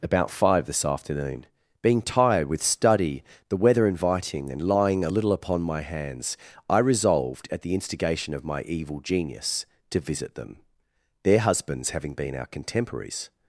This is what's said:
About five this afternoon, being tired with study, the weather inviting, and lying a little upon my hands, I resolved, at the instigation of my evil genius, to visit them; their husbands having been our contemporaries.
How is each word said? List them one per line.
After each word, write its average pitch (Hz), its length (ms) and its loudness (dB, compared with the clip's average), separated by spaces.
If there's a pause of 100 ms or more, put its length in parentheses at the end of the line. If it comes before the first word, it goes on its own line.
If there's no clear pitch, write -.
About 90 280 2
five 92 340 4
this - 180 -4
afternoon, 69 600 -4 (380)
being 117 180 4
tired 110 460 2
with 78 160 -2
study, 92 600 2 (260)
the 98 80 0
weather 117 280 4
inviting, 87 640 0
and 67 80 -8
lying 98 460 2
a 80 60 -2
little 104 240 2
upon 87 280 -2
my 80 200 -4
hands, 73 560 -8 (320)
I 98 80 4
resolved, 98 760 2
at 82 120 -8
the 87 100 -2
instigation 82 600 -2
of 69 120 -8
my 71 160 -4
evil 76 400 -6
genius, 78 640 -4 (240)
to 92 100 0
visit 73 360 -6
them; - 260 -12 (600)
their 101 160 6
husbands 80 500 0
having 73 240 -6
been 67 200 -6
our 64 120 -6
contemporaries. - 840 -6 (180)